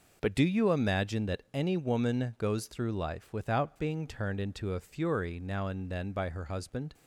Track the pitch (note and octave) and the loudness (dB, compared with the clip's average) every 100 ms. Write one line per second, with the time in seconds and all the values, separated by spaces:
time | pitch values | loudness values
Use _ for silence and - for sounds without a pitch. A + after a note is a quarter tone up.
0 | _ _ A2 G2 F3 G3+ G#3+ D#3 G#2+ F#2+ | _ _ 0 4 4 6 4 4 4 4
1 | G2+ A2 G#2 F2+ _ C#3 E3 F#3 C3 A#2 | 2 0 0 -2 _ -2 0 0 2 2
2 | A#2+ B2 B2 A2+ G#2 G#2+ - - A#2 G#2 | 2 2 -2 0 0 0 -2 -4 -2 0
3 | D#2+ E2+ - G#2+ G#2 A#2 C#3+ - D#3 D#3 | -2 -4 -6 -6 0 0 0 -2 -2 -2
4 | D3+ - G2+ G2 G2+ - G2+ F2+ - - | -6 -4 -2 0 -2 -2 -2 -2 -4 -4
5 | E3+ C3 F2 E2+ F#2 G2 G2 F#2+ F#2 F2+ | 0 0 0 -4 -4 -2 -2 -4 -4 -4
6 | F#2+ G2 F#2 F2 F2 F#2+ F#2 B2+ D3 - | -2 -2 -2 -4 -4 -6 -4 -8 -8 -12